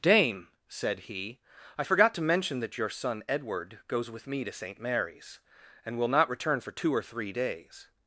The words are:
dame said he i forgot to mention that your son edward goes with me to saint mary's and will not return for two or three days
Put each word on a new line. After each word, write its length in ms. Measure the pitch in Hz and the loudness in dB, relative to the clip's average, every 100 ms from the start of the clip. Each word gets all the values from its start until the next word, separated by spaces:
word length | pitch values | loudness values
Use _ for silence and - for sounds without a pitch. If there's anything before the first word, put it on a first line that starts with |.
dame 460 | - 220 139 95 - _ _ | 8 6 6 -2 -12 _ _
said 340 | - 117 101 | -4 -4 -4
he 380 | - 98 101 131 _ - - - | -8 -10 -10 -14 _ -20 -14 -8
i 60 | |
forgot 300 | 143 180 220 | 0 6 6
to 60 | 175 | 4
mention 380 | 160 180 180 131 | 2 2 2 -4
that 180 | 113 - | -4 -2
your 120 | 107 | -4
son 340 | - 127 110 - | -2 -4 -4 -2
edward 520 | 135 123 92 90 107 - | -4 -2 -4 -6 -14 -4
goes 220 | 123 117 | -4 -4
with 180 | 113 - | -10 -6
me 160 | 135 | -4
to 80 | 104 | -4
saint 280 | - 92 101 | -6 -10 -6
mary's 600 | 120 120 87 78 - - _ - - - | -2 0 -2 -6 -20 -20 _ -20 -20 -12
and 120 | - 117 | -6 0
will 100 | 120 | 4
not 220 | 139 160 | 4 4
return 300 | 123 165 135 | 0 0 0
for 120 | 107 | -2
two 220 | - 165 | -2 0
or 80 | 123 | 0
three 300 | - 113 104 | -2 -6 -6
days 560 | 98 123 82 - - - _ | -2 -2 -4 -12 -20 -20 _